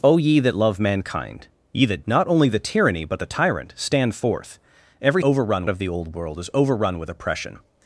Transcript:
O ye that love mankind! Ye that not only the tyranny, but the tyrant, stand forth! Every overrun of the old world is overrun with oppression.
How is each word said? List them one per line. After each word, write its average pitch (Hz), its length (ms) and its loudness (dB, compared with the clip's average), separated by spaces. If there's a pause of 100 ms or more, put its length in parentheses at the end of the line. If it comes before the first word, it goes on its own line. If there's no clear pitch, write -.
O 151 140 6
ye 151 220 4
that 127 160 2
love 104 240 2
mankind! 95 680 -4 (240)
Ye 127 140 4
that 95 220 -2
not 131 200 2
only 160 220 4
the 107 100 0
tyranny, 104 460 0
but 92 160 -4
the - 60 -6
tyrant, 143 500 -4
stand 127 400 -2
forth! - 420 -4 (440)
Every 165 220 2
overrun 110 480 0
of 92 80 -4
the 95 100 -4
old 85 260 -6
world 82 240 -8
is 87 160 -10
overrun 107 460 0
with 80 100 -8
oppression. - 500 -8 (260)